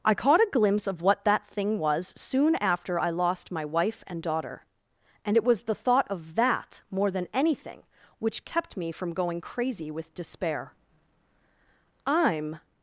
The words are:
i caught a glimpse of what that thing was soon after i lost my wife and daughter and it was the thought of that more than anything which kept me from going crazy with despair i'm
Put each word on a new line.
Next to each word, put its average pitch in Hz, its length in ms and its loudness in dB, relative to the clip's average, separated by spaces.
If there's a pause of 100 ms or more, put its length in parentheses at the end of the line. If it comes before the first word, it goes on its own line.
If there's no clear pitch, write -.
i 208 120 4
caught 302 260 4
a 440 100 4
glimpse 208 360 4
of 175 160 -4
what 196 220 4
that 208 220 2
thing 208 300 -4
was 156 400 -2
soon 294 380 2
after 180 440 -2
i 170 140 0
lost 180 400 -2
my 160 140 -4
wife 170 420 -2
and 170 160 -8
daughter 156 420 -4 (600)
and 214 120 2
it 220 60 4
was 233 200 2
the 214 120 -2
thought 254 340 0
of 165 280 -6
that 226 520 -2
more 190 220 0
than 180 220 -4
anything 294 500 -2 (360)
which - 260 -4
kept - 320 -6
me 165 160 -4
from 175 200 -6
going 170 280 -2
crazy 190 500 -6
with 156 240 -10
despair 156 580 -6 (1300)
i'm 160 540 0 (220)